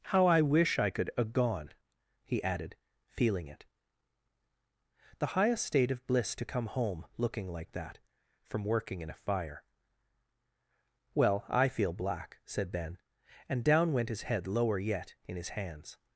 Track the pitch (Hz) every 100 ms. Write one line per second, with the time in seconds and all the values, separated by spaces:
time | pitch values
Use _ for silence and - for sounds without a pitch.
0 | - 190 180 165 151 151 165 - 104 -
1 | 92 - 113 127 123 92 76 - _ _
2 | _ _ _ 92 92 90 80 - _ _
3 | _ - 117 95 73 73 - _ _ _
4 | _ _ _ _ _ _ _ _ _ _
5 | - - 143 185 214 233 - 143 127 127
6 | - 127 110 - - 127 113 131 113 85
7 | - - 117 - 95 85 85 87 80 -
8 | _ _ _ _ _ 110 101 113 - 92
9 | 80 - - 95 80 73 _ _ _ _
10 | _ _ _ _ _ _ _ _ _ _
11 | _ 151 117 101 - 120 131 - 95 95
12 | 95 85 - - - - 92 87 82 87
13 | _ _ _ - - 127 120 156 170 135
14 | 113 110 - 107 95 110 120 101 104 95
15 | - - - 92 85 - 92 76 73 -
16 | _